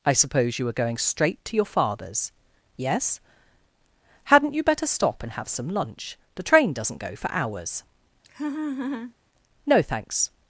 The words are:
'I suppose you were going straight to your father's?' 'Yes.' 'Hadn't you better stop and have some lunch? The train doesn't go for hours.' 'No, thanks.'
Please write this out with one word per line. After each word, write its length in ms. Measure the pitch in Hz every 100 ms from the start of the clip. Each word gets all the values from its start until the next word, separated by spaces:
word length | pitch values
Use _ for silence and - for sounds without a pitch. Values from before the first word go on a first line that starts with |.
'I 80 | -
suppose 460 | 135 135 143 120 -
you 60 |
were 80 | 123
going 240 | 113 117 117
straight 460 | - - 151 -
to 100 | -
your 100 | 220
father's?' 680 | 208 196 120 104 87 101 - _ _ _ _
'Yes.' 460 | - 127 175 - - _ _ _ _ _ _ _ _ _ _
'Hadn't 280 | - 285 285
you 100 | 302
better 220 | 320 311
stop 380 | 302 - 185 -
and 80 | 113
have 160 | - 110
some 220 | - 127
lunch? 480 | 202 127 - - - _
The 80 | -
train 300 | 180 311 240
doesn't 260 | 123 110 -
go 160 | 95
for 160 | 95 -
hours.' 520 | - 123 101 85 - _ _ _ _ _ - 294 294 302 262 262 247 240 _ _ _ _ _ -
'No, 160 | 262
thanks.' 480 | - 110 - - - _